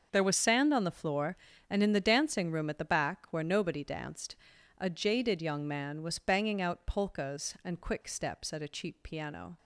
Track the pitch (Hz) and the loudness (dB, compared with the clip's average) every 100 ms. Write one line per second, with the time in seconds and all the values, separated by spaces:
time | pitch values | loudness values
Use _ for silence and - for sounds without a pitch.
0 | _ 196 196 185 - 233 294 277 180 - | _ 2 4 4 4 6 6 4 2 -2
1 | 160 143 147 185 - - _ 202 208 208 | -2 0 -2 -4 -18 -20 _ 2 4 4
2 | 190 233 302 - 170 160 151 151 156 165 | 4 4 4 0 0 0 -2 -4 0 2
3 | 147 185 - 165 160 202 175 147 143 - | 2 -2 -6 -4 2 2 2 -4 -6 -8
4 | 127 156 - - - - - _ 185 165 | -8 -10 -12 -14 -20 -20 -20 _ -6 0
5 | 208 233 240 180 160 147 147 143 143 151 | 0 2 2 0 -2 -2 -2 -4 -4 -6
6 | 160 - - 190 214 202 175 - - 208 | -6 -4 0 2 2 0 -2 -2 -4 -2
7 | 196 - 139 143 - - 180 170 - 226 | -2 -4 -6 -6 -8 -8 -6 -6 -4 -4
8 | - - 147 - - 156 147 - 165 - | -4 -6 -6 -6 -8 -8 -8 -8 -10 -12
9 | - 156 151 156 180 175 | -12 -8 -8 -10 -14 -16